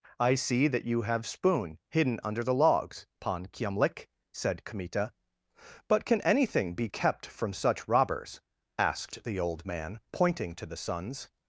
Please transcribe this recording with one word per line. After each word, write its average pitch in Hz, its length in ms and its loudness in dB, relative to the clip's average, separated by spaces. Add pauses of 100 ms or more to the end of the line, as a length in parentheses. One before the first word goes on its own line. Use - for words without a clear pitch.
(180)
"I 127 140 4
see 131 340 2
that 131 160 0
you 117 200 0
have 113 240 -2
spoon 110 500 0 (140)
hidden 135 320 2
under 107 200 -2
the 127 120 2
logs, 135 500 2 (140)
Pan 90 300 -4
Kyemlich," 110 580 -2 (260)
said 90 320 -4
Kmita. 101 460 -4 (760)
"But 214 180 4
can 220 160 2
anything 165 520 2
be 113 160 -2
kept - 380 -2
from - 260 -4
such - 340 0
robbers!" 113 540 0 (380)
asked - 480 -2
the 107 120 -2
old 85 280 -2
man, 87 340 -6 (140)
pointing 151 420 0
to 87 100 -8
the 80 120 -10
sons. 95 500 -6 (200)